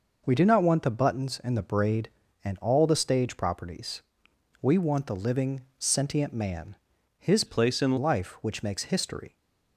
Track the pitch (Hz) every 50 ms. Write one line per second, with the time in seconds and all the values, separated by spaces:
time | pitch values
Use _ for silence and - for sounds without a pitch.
0 | _ _ _ _ _ 139 127 123 170 208 226 208 175 170 165 160 - 139 107 113
1 | 131 - - 127 135 131 - - - 123 123 110 90 - 104 101 104 107 110 113
2 | 110 - _ _ _ _ _ _ _ 101 95 - - 110 127 147 160 156 160 143
3 | - - 131 127 127 123 - - - 87 87 - 90 87 82 - - - - -
4 | _ _ _ _ _ _ _ _ _ _ _ _ - 127 160 196 175 151 147 139
5 | 139 - 104 92 98 123 123 135 131 131 135 131 127 _ _ _ - - - 135
6 | 139 143 - 147 147 - - 113 104 95 90 82 80 98 95 _ _ _ _ _
7 | _ _ _ _ - - 190 220 - - - - 117 123 123 - 143 131 131 127
8 | 131 160 143 98 90 - - - - 113 95 - - 104 98 - - - 196 185
9 | - - - - - - _ _ _ _ _ _ _ _ _